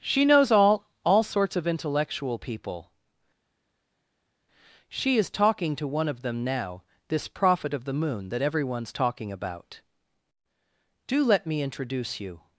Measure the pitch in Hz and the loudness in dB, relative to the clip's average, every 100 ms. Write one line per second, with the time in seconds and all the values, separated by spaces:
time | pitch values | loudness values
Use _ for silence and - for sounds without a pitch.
0 | - 269 285 285 262 214 202 208 _ _ | -2 2 6 6 6 6 6 4 _ _
1 | 165 202 220 202 196 185 160 165 156 143 | 2 2 2 0 0 0 -2 -2 -2 -2
2 | 156 - 135 117 - 110 104 87 82 _ | -2 -4 -4 -4 -6 -8 -6 -10 -12 _
3 | _ _ _ _ _ _ _ _ _ _ | _ _ _ _ _ _ _ _ _ _
4 | _ _ _ _ _ _ _ _ _ - | _ _ _ _ _ _ _ _ _ -4
5 | 269 247 190 - 208 214 160 143 147 147 | 0 2 0 2 2 2 -4 -4 -4 -2
6 | 160 120 123 120 123 131 95 90 _ _ | -2 -4 -4 -2 -2 -2 -4 -10 _ _
7 | _ 156 - - 190 180 - 139 135 139 | _ -4 -4 0 2 2 -2 -6 -4 -4
8 | 160 107 95 120 143 151 135 120 117 - | -2 -4 -4 -2 -2 -2 -4 -4 -6 -2
9 | 123 - 107 95 92 87 - - _ _ | -2 -2 -8 -6 -8 -8 -14 -20 _ _
10 | _ _ _ _ _ _ _ _ _ _ | _ _ _ _ _ _ _ _ _ _
11 | - 277 262 196 165 151 139 - 123 131 | -2 0 4 2 2 -2 -4 -6 -6 -4
12 | 120 - 98 85 _ | -6 -8 -10 -10 _